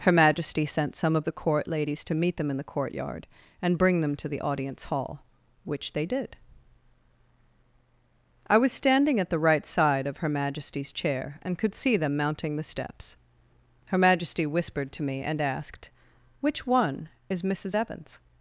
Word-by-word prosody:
Her 185 - +6
Majesty 155 -1 +5
sent 150 0 -1
some 160 -1 +1
of 155 -1 0
the 160 - -2
Court 150 -1 0
ladies 150 -2 -2
to 165 - 0
meet 170 +2 0
them 150 -3 -1
in 135 - -2
the 140 - -5
courtyard, - - -6 0.3
and 175 -1 +2
bring 185 -2 +5
them 145 -2 0
to 150 - -7
the 140 - -4
Audience 135 -2 -4
Hall, - - -5 0.4
which 145 -2 -5
they 150 +1 -2
did. 260 +7 -4 2.1
I 215 - +8
was 265 +2 +4
standing 270 0 +4
at 180 - 0
the 165 -3 0
right 160 -2 +4
side 145 -5 +3
of 140 - -5
Her 155 - -2
Majesty's 140 -1 -2
chair, 145 -1 -3
and 180 -1 -4
could 220 -3 -1
see 255 -6 +3
them 145 -5 0
mounting 150 +1 -1
the 155 - -3
steps. - - -6 0.7
Her 185 - 0
Majesty 175 -3 +4
whispered 145 -3 -2
to - - -6
me, 135 -1 -3
and 150 +2 -3
asked: 140 +1 -4 0.5
"Which 295 +1 -1
one 235 - +1 0.2
is 190 -2 -2
Missus 195 +1 -2
Evans?" 210 -7 -4
155 Hz, 175 wpm, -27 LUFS, 145-185 Hz, 2.1 s, I